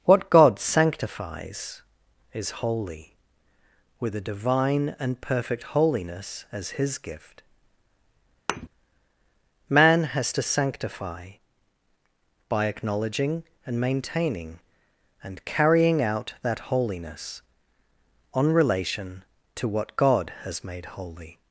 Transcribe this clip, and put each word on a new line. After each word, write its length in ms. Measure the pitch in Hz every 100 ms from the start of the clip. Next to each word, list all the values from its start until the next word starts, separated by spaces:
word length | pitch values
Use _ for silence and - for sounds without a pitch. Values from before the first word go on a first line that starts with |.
What 280 | - 190 -
God 260 | 165 147 101
sanctifies 1300 | - - 160 - - - 87 80 85 - - - _ _ _ _ _
is 280 | 113 95 -
holy 580 | 117 113 98 78 73 _ _ _ _ _ _ _ _ _
with 140 | 117
a 80 | 101
Divine 720 | 98 101 117 131 135 143 143 -
and 200 | 127 127
perfect 440 | - 127 - 117
holiness 800 | - 147 160 123 85 87 98 - -
as 260 | 104 90 -
His 220 | 139 135
gift: 420 | - 78 - - _ _ _ _ _ _ _ _ _ _ - - - _ _ _ _ _ _ _ _ _ _
man 320 | 143 160 165 151
has 180 | 131 120
to 120 | -
sanctify 880 | - - 139 - 107 - 95 85 90 - _ _ _ _ _ _ _ _ _ _ _
by 180 | 110 107
acknowledging 760 | - 110 104 110 110 139 165 - _
and 140 | - 120
maintaining 800 | 127 135 127 165 165 95 80 82 _ _ _ _ _ _
and 220 | 101 95
carrying 580 | - - 151 165 165 160
out 300 | 110 107 - -
that 160 | 123 110 -
holiness 680 | 131 120 90 80 76 - - _ _ _ _ _ _ _ _ _
on 180 | 131 147
relation 720 | 165 139 92 92 - 95 92 - _ _
to 140 | - 117
what 260 | 107 -
God 380 | - 139 113 80 -
has 180 | - 85
made 260 | 95 87 85
holy. 520 | - 90 82 80 - _